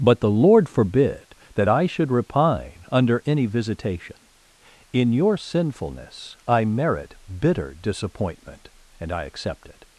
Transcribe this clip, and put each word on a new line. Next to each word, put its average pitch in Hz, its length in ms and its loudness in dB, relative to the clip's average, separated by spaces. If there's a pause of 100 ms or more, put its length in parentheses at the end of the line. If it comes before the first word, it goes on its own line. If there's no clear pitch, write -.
But 117 160 4
the 107 120 2
Lord 175 360 6
forbid 113 680 0 (180)
that 101 160 2
I 135 180 2
should 160 240 -2
repine 127 800 0
under 123 360 2
any 143 200 0
visitation. 104 680 -4 (800)
In 123 180 2
your 185 240 2
sinfulness - 1000 -6 (100)
I 117 160 2
merit 110 520 -2 (240)
bitter 85 400 -2
disappointment, 90 920 -8 (280)
and 82 140 -10
I 85 120 -6
accept - 440 -10
it. - 160 -20 (140)